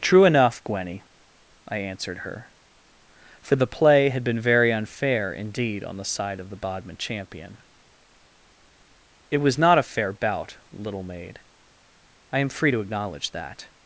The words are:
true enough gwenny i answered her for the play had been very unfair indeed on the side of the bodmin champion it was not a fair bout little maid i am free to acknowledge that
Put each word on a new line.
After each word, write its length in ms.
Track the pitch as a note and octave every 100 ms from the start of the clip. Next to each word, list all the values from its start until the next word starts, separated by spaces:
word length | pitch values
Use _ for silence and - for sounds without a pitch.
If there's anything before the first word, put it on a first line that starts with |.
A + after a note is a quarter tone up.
true 240 | - F#3
enough 380 | F#3+ D3 B2 -
gwenny 400 | - G2+ F2+ F#2 - _ _ _ _ _ -
i 80 | A2
answered 420 | G2 F#2+ - F2+
her 280 | - G#2 - _ _ _ _ _ _ _ - -
for 160 | -
the 120 | C3+ B2+
play 420 | - D#3 C#3+ C#3
had 140 | B2+
been 180 | B2 A#2
very 320 | A#2+ A#2+ A#2
unfair 580 | A2 G#2+ - C#3+ A#2+ G2
indeed 520 | C2 G#2+ G#2+ A#2 G2+
on 140 | - F#2+
the 80 |
side 340 | F#2+ - G2+ G2
of 120 | F#2
the 60 | G2
bodmin 400 | F#2+ F#2+ F#2+ F2
champion 600 | - A2 F#2+ E2+ F2+ A2 _ _ _ _ _ _ _ _ _ _ _ _ _ _ _ _ _
it 80 | D3
was 200 | C#3+ B2+
not 200 | E3 E3+
a 40 |
fair 300 | - - G2+
bout 440 | G#2 A2 F#2 E2 - _
little 300 | G2 G#2 G2
maid 380 | F#2 F2 F2 - _ _ _ _ _ _ _ _ _
i 60 | C3+
am 100 | C#3
free 240 | - D#3
to 100 | A#2+
acknowledge 500 | G2 G#2 G#2 D2+ -
that 380 | E2 C#2+ - - _